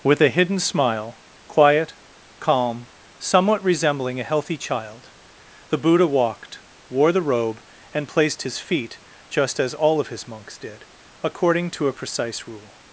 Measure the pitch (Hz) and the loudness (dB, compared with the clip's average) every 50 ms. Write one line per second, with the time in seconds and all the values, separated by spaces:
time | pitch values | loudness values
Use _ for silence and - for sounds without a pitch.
0 | - 139 147 143 156 131 110 160 180 170 196 185 - - - 165 139 120 110 110 | 4 4 4 6 4 4 4 2 0 2 0 -4 -4 -2 0 0 0 2 0 -2
1 | 107 113 117 - - - - - - - - 156 147 143 147 156 160 - - - | -6 -10 -14 -18 -20 -20 -20 -20 -20 -2 4 6 6 6 6 4 0 -2 -8 -20
2 | - - - - - - - - - 160 143 127 123 120 117 120 120 - - - | -20 -20 -20 -20 -20 -20 -20 -6 0 0 2 2 2 -2 -4 -8 -12 -18 -20 -20
3 | - - - - - - - 185 185 202 214 196 185 190 175 143 165 151 143 139 | -20 -20 -18 -12 -6 2 2 2 4 2 -2 0 0 -2 0 0 0 -2 0 -2
4 | 131 127 127 127 120 - 156 151 - - 170 139 - - 139 117 110 107 110 120 | -4 -6 -6 -6 -6 -2 -4 -4 -2 -4 -8 -8 -6 -6 -6 -6 -6 -10 -16 -18
5 | 127 - - - - - - - - - - - - - - 139 123 165 165 175 | -20 -20 -20 -20 -20 -20 -20 -20 -20 -20 -20 -20 -6 -4 -4 0 4 4 4 4
6 | 180 156 139 135 120 113 110 - - - - - - - - - - - 127 131 | 4 4 4 2 2 0 -2 -8 -16 -20 -20 -20 -20 -20 -20 -20 -16 -6 0 2
7 | 147 165 175 190 170 147 127 117 117 113 110 113 - - - - - - - 151 | 4 4 4 2 0 2 0 0 0 -2 -4 -8 -16 -20 -20 -20 -20 -8 -6 -6
8 | 147 - - 165 156 151 - - - 135 - - - - 185 147 113 110 - - | -6 -2 2 2 2 2 0 -4 -8 -8 -8 -8 -4 -4 -4 -4 -4 -8 -14 -20
9 | - - - - - - - 151 139 127 - - 135 123 151 - 156 151 160 151 | -20 -20 -20 -20 -16 -4 0 0 0 0 0 -2 -2 -2 -2 2 2 2 2 2
10 | 135 - 123 107 - 120 113 107 104 - - - - 113 104 107 - - - - | -2 -4 -8 -12 -12 -14 -16 -16 -16 -18 -18 -14 -14 -16 -14 -16 -20 -20 -20 -20
11 | - - - - - - - - 185 170 165 170 175 175 - - 151 139 127 - | -20 -20 -12 -6 -6 -6 -2 2 2 2 2 2 -2 -4 -4 -2 -2 -2 -2 -4
12 | 135 - - - 123 117 110 - - - 113 104 107 104 - - - - | -10 -8 -4 -4 -4 -4 -6 -10 -12 -14 -16 -16 -18 -20 -20 -20 -20 -20